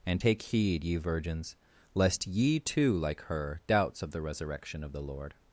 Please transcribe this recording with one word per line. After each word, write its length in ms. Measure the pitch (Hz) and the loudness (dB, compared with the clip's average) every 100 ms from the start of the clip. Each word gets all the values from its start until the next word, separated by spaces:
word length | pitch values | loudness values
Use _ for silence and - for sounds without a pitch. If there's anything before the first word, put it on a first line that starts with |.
And 160 | - 90 | 0 2
take 240 | 120 110 | 4 2
heed, 420 | - 110 104 82 | 0 2 2 2
ye 120 | 82 85 | 0 0
virgins, 600 | 85 82 82 80 80 - _ _ _ | 0 -2 -2 -4 -6 -14 _ _ _
lest 320 | 95 95 - 101 | 2 4 2 -2
ye 340 | 95 135 156 | 2 2 2
too, 360 | - - 143 92 | 0 2 2 2
like 260 | 76 76 | 0 -4
her, 380 | - 80 73 80 - | -4 -4 -4 -8 2
doubts 360 | 104 95 - | 4 4 -2
of 100 | 80 | -6
the 100 | 82 | -4
resurrection 640 | 78 73 76 73 - 78 | -6 -6 -6 -6 -8 -10
of 80 | 76 | -8
the 100 | 71 | -8
Lord. 320 | 71 69 71 - _ | -8 -8 -10 -14 _